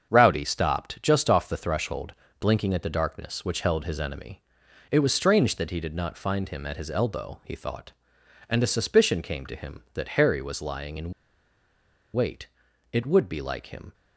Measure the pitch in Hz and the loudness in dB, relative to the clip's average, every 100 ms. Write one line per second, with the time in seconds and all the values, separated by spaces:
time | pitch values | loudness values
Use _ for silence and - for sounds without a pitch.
0 | _ 117 117 73 71 - 82 69 - - | _ 8 8 6 -6 0 2 0 -4 -4
1 | - 151 - 95 - - - 78 - 67 | 2 4 6 2 2 -6 -2 -2 -2 -6
2 | 69 - _ _ 101 110 98 92 82 80 | -8 -14 _ _ 2 2 2 -2 -2 -2
3 | 78 - 80 - 95 85 92 80 76 76 | -2 -4 -12 -8 -6 -2 0 0 -2 -6
4 | 73 69 - - _ _ _ - _ 147 | -6 -8 -14 -18 _ _ _ -20 _ 2
5 | 139 - 185 208 123 - 82 87 80 80 | 2 2 4 4 4 0 -4 -4 -4 -4
6 | 85 - 95 98 95 73 71 71 76 78 | -6 -4 -4 -2 -4 -8 -8 -8 -4 -2
7 | 117 69 50 - - - - 65 - _ | -2 -2 -10 -14 -12 -8 -8 -10 -16 _
8 | _ _ _ - - 120 120 - - 214 | _ _ _ -20 -2 0 2 0 4 4
9 | 220 90 - 71 65 - 69 - _ - | 4 -2 -4 -8 -8 -10 -10 -12 _ -10
10 | - - 147 73 69 71 76 69 73 78 | -4 2 2 2 -4 -6 -6 -6 -8 -8
11 | 82 - _ _ _ _ _ _ _ _ | -8 -10 _ _ _ _ _ _ _ _
12 | _ 113 98 - - _ _ _ _ 120 | _ -2 -2 -4 -18 _ _ _ _ -4
13 | 123 185 98 80 67 65 - - 87 _ | 2 2 2 -6 -6 -6 -8 -16 -16 _
14 | _ | _